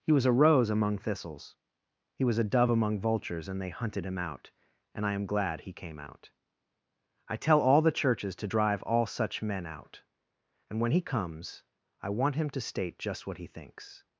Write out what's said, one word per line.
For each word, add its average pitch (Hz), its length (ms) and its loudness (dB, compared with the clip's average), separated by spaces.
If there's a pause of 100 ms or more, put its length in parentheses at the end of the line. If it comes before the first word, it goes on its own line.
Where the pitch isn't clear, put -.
He - 80 2
was 135 140 6
a 131 60 6
rose 131 380 6
among 104 300 2
thistles. 85 560 -8 (600)
He - 80 -2
was 117 140 2
a 117 60 2
dove 120 280 4
among 107 300 2
vultures 95 480 -2
and 95 140 -6
they 92 80 -4
hunted 101 360 -6
him 95 120 -4
out, 85 340 -8 (420)
and 107 120 -4
I 101 80 0
am 101 120 -2
glad 95 360 -2
he 92 100 -10
came 80 280 -12
out. - 320 -16 (960)
I 107 80 -4
tell 151 240 4
all 131 220 6
the 156 100 4
churches 117 440 0
to 107 120 -6
drive 107 380 2
all 117 220 2
such - 360 -4
men 98 240 -4
out, - 360 -14 (680)
and 110 100 -4
when 117 120 2
he 175 100 4
comes 90 600 -6 (380)
I 101 80 -4
want 127 260 0
him 151 160 -2
to 131 100 -4
state - 360 -6
just - 300 -6
what 90 80 -6
he 90 100 -10
thinks. - 600 -18 (140)